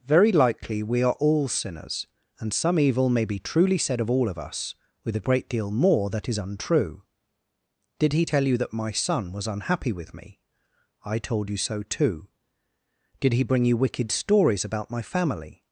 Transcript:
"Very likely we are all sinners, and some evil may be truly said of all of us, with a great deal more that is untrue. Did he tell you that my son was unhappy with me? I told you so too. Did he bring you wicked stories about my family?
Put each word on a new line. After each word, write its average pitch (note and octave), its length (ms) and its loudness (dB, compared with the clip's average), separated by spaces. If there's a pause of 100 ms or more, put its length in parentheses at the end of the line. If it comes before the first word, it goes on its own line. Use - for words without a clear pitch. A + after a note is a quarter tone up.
"Very E3+ 260 6
likely B2 500 2
we A#2+ 220 0
are B2+ 120 2
all D3+ 320 2
sinners, - 600 -8 (320)
and A2 140 -4
some F3 260 0
evil C3 300 4
may A#2+ 160 2
be G2+ 140 -4
truly F#3 380 2
said B2 240 -2
of G#2+ 80 0
all B2+ 180 2
of E2 100 -4
us, - 360 -10 (300)
with G#2+ 120 -4
a G#2+ 120 -2
great C3 200 0
deal G#2+ 220 -2
more A2 400 2
that G#2 180 -4
is A2 100 -2
untrue. G2 680 -2 (960)
Did D3+ 140 2
he D#3+ 120 2
tell C#3+ 240 2
you B2+ 100 2
that - 160 -2
my A2 200 -4
son G#2+ 400 -2
was G2+ 140 -6
unhappy A2 460 -2
with F2 220 -8
me? - 240 -16 (680)
I A2 140 -2
told G#2+ 320 -2
you G2+ 80 -2
so G#2 260 -4
too. G2 440 -2 (920)
Did B2 140 4
he B2 100 2
bring B2 220 2
you A#2+ 100 4
wicked A#2+ 360 -2
stories E3 540 2
about G#2+ 260 -6
my A#2+ 100 -4
family? G2 680 -4